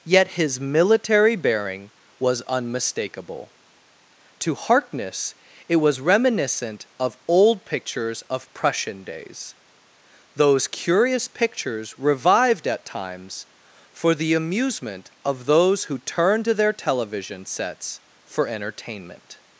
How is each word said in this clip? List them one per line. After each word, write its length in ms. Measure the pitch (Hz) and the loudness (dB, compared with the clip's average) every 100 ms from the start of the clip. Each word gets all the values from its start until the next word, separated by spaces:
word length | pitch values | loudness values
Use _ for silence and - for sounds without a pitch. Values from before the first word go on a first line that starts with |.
Yet 260 | 160 185 185 | 6 4 4
his 300 | - 156 123 | 0 -2 0
military 760 | 135 151 190 220 - 214 214 | 0 2 4 2 4 4 4
bearing 560 | 226 135 107 101 95 101 _ _ _ | 2 0 0 -2 -8 -14 _ _ _
was 220 | 127 120 | -2 -2
unmistakable. 1080 | - 127 120 123 - - 104 - 92 76 - _ _ _ _ _ _ _ _ _ | -2 -4 -2 -4 -4 -4 -6 -8 -12 -12 -14 _ _ _ _ _ _ _ _ _
To 140 | - | -6
Harkness 800 | 139 - 254 - 135 95 - - - _ - - | -6 2 2 2 -8 -8 -8 -10 -12 _ -20 0
it 100 | 170 | 4
was 240 | 151 131 | 4 2
reminiscent 840 | 143 208 254 214 139 - 117 107 - - | 2 2 4 0 -2 -4 -8 -10 -16 -4
of 180 | 127 - - | -4 -4 2
old 380 | 175 214 214 | 6 6 4
pictures 560 | - 143 - 135 113 113 | -4 -6 -6 -6 -4 -6
of 300 | - 131 - | -6 -8 -8
Prussian 500 | - 147 - - 98 | -2 0 0 -8 -10
days 520 | 95 80 - - - _ _ _ _ _ _ _ _ | -12 -12 -14 -16 -18 _ _ _ _ _ _ _ _
those 340 | 139 147 135 - | 2 4 4 0
curious 580 | - - 185 247 254 - | -6 0 2 2 0 -4
pictures 720 | - 233 - 139 110 110 - | -2 -2 -2 -6 -6 -8 0
revived 680 | 143 135 143 208 254 196 | 0 4 4 4 4 2
at 200 | 135 110 | -2 -4
times 600 | - 113 95 90 95 - - _ _ _ _ | -6 -8 -8 -10 -12 -16 -16 _ _ _ _
for 240 | - 170 | -2 0
the 180 | 151 160 | 0 0
amusement 760 | 160 160 202 262 - 120 95 - _ | 0 0 -2 -2 -4 -8 -10 -14 _
of 220 | 143 131 123 | -6 -4 4
those 380 | 156 180 196 | 4 6 2
who 140 | - 131 | -2 -8
turned 460 | - - 175 220 | -6 0 2 2
to 80 | 220 | 0
their 180 | 208 214 | 2 0
television 760 | 214 156 127 110 104 92 95 | 0 -2 0 -2 -6 -8 -12
sets 540 | 95 - 95 80 - - _ _ | -10 -6 -6 -6 -12 -14 _ _
for 240 | _ - 120 | _ -2 -2
entertainment. 960 | 110 104 - - 104 87 - _ - _ | -2 -6 -8 -12 -12 -12 -18 _ -20 _